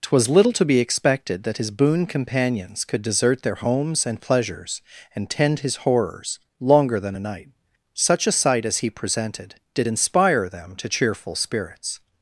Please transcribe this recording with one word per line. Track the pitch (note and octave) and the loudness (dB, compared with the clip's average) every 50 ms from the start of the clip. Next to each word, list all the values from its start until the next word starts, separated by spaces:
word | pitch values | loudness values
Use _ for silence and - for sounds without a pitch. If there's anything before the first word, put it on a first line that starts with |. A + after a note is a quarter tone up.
'Twas | - - D3+ C3 A2+ | 0 2 2 2 4
little | A#2+ D3 F#3+ G#3 B3 A#3 | 6 6 6 6 6 2
to | - F#3+ | 2 2
be | C#3+ C3+ B2 | 4 4 2
expected | A#2+ - - - - C#3+ C3+ - _ - F2+ F2+ G#2 | 2 0 -4 0 2 2 2 2 _ -6 -6 -4 -4
that | A2+ G#2 | -6 -4
his | - A2+ G#2+ | -4 -6 -6
boon | G#2 G2+ C#3 D3 D#3 F3 F3+ | 0 2 2 2 4 0 -2
companions | E3+ - C#3+ B2+ - C3 C3 B2+ B2+ B2 G#2 F#2 F#2 G2+ - - | -2 -4 -4 -4 -2 -2 0 0 0 -2 -4 -6 -10 -10 -10 -6
could | - - A2+ | -4 -4 -4
desert | G#2+ A2+ G2+ - - A#2+ C3 - - | -4 -2 0 2 2 2 2 2 -2
their | A#2+ G2 | -4 -4
homes | - - B2 B2 C3+ C#3+ D#3+ D#3+ - - | -2 -2 0 0 0 -2 -2 -2 -2 -2
and | B2 A2 - | -4 -6 -8
pleasures | - - C3 B2+ A2+ G2 E2 - F2 - - - _ _ - - - _ _ | 0 0 2 2 2 -2 -6 -10 -10 -12 -12 -12 _ _ -20 -20 -20 _ _
and | G#2+ G2+ - | -8 -6 -6
tend | - - D3 D3 D3+ D3 | 0 0 2 2 2 0
his | - C3 - | -2 -6 -6
horrors | - - C#3 B2+ A#2+ G#2 E2 F2 F#2 - - - - _ _ _ _ | -2 0 2 2 2 2 0 -6 -10 -10 -10 -12 -12 _ _ _ _
longer | C3 B2+ C#3+ D3 C#3+ B2 A#2 G2+ | 4 6 6 6 6 2 -2 -4
than | F#2+ G2+ G2 | -4 -6 -6
a | G2 | -6
night. | G2 G#2+ G2+ F2 F#2+ C#3 _ _ _ _ _ _ _ _ _ | -8 -8 -8 -10 -14 -20 _ _ _ _ _ _ _ _ _
Such | - - - F3 E3+ - | -4 2 2 2 2 2
a | A3 | -2
sight | F#3 - - C#3+ B2+ A#2 G#2+ | -2 0 2 2 2 2 0
as | A2 G2+ | -2 -4
he | - - A2+ | -2 -4 -4
presented | _ - - G2 - A#2 A2 A2 - - G2 G2+ - _ _ _ _ | _ -6 -6 -4 -4 -4 -4 -6 -8 -12 -16 -18 -20 _ _ _ _
did | - A#2+ | -2 0
inspire | A#2 A2+ - - - - F3+ F#3+ F#3+ D#3 A#2+ F#2+ F2+ | 0 0 -2 -4 2 4 4 4 6 4 2 0 -4
them | - F2 E2 F2+ F#2 | -8 -14 -14 -14 -14
to | - - A2 | -10 -8 -6
cheerful | - - C3+ A2+ G2 - - F#2 D#2+ | -2 0 0 0 0 -4 -8 -10 -6
spirits. | - - - - A2 F#2 D#2+ - _ - - - - _ _ _ _ | -6 -6 -4 -4 -6 -6 -6 -12 _ -10 -10 -10 -12 _ _ _ _